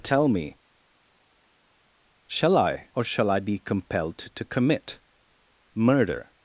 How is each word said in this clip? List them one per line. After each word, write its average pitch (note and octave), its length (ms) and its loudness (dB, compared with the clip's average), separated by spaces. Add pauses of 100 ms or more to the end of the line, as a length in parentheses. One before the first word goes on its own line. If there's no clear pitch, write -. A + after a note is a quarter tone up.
Tell C#3+ 240 2
me, E2+ 300 -2 (1700)
shall E3+ 320 2
I D#2+ 360 0
or A#2+ 100 -2
shall G#2+ 260 0
I G2 100 2
be G2+ 180 -4
compelled F#2 600 -4
to - 260 -14
commit... - 560 -2 (760)
murder A2 560 2 (120)